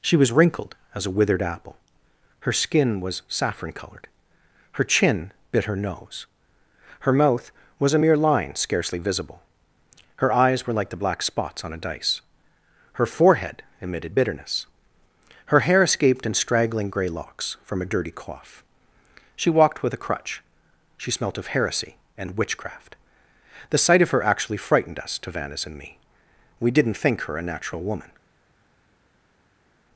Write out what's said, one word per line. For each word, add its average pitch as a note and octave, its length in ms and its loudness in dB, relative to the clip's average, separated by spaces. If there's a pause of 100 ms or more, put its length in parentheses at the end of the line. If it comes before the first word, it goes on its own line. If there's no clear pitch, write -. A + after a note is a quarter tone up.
She - 160 2
was C3+ 140 4
wrinkled E3 440 2 (200)
as G2 100 -6
a G2 60 -2
withered G2 320 2
apple; E2+ 340 -8 (640)
her - 140 -2
skin B2 480 0
was F2+ 260 -6
saffron - 440 -6
colored; - 360 -18 (680)
her C#3 100 0
chin G2 480 2 (200)
bit A2+ 140 0
her G#2 100 -4
nose; - 500 -8 (760)
her C3 120 2
mouth C3+ 380 2 (260)
was C#3 160 2
a D#3 60 4
mere D#3+ 180 6
line C#3 400 0
scarcely - 420 -4
visible; F2 460 -6 (720)
her B2+ 160 0
eyes B2+ 340 2
were A#2+ 60 -4
like G#2 160 0
the F2+ 140 -8
black F#2 200 -2
spots - 440 -6
on D#2+ 80 -8
a E2 40 -12
dice; - 440 -6 (720)
her B2 120 2
forehead D#3+ 560 2 (200)
emitted F2+ 340 -6
bitterness; G#2 540 -2 (800)
her D3 140 6
hair F3+ 220 4
escaped C3 440 2
in G#2+ 80 -2
straggling A2+ 560 0
gray F#2+ 180 -2
locks - 560 -8
from F#2+ 160 -4
a F2 100 -6
dirty F#2 200 -2
coif; - 520 -16 (720)
she - 140 0
walked D#3 340 4
with A#2+ 120 -2
a - 80 -14
crutch; - 400 -6 (560)
she - 120 -8
smelt G#2 280 -4
of - 100 -10
heresy - 480 -4 (220)
and F#2+ 180 -8
witchcraft. - 600 -6 (720)
The D3 80 2
sight F3+ 240 6
of D#3 80 2
her G#2+ 120 2
actually G#2 360 0
frightened F2 400 0
us, - 180 -10
Tavannes D2 480 -8
and D#2 100 -12
me! C#2 220 -18 (640)
We A#2+ 100 2
didn't B2 280 2
think B2 240 0
her D#2 160 -6
a E2+ 40 -6
natural E2+ 380 -8
woman. G2+ 300 -6 (1900)